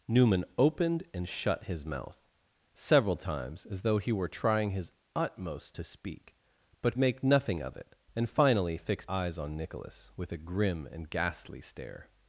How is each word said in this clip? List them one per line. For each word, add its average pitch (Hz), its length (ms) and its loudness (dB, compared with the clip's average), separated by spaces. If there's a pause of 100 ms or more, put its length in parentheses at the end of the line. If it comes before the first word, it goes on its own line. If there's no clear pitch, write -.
Newman 113 380 6 (120)
opened 160 560 4
and 87 140 -2
shut - 380 -2
his 80 200 -4
mouth, 69 420 -6 (460)
several 110 420 4
times, 73 500 -6
as 95 180 -8
though 107 140 4
he 104 140 -2
were 95 160 0
trying 107 440 0
his 92 200 -4 (240)
utmost 90 600 -6
to 85 100 -8
speak, - 540 -12 (440)
but 120 160 0
make 131 240 0
nothing 131 380 4
of 65 160 -8
it, - 180 -16 (220)
and 117 140 0
finally 101 480 4
fixed - 340 -4
eyes 90 300 -2
on 76 200 -6
Nicholas - 580 -10
with 90 160 -6
a 85 60 -6
grim 85 520 -2
and 80 200 -10
ghastly 85 500 -4
stare. 52 500 -14 (180)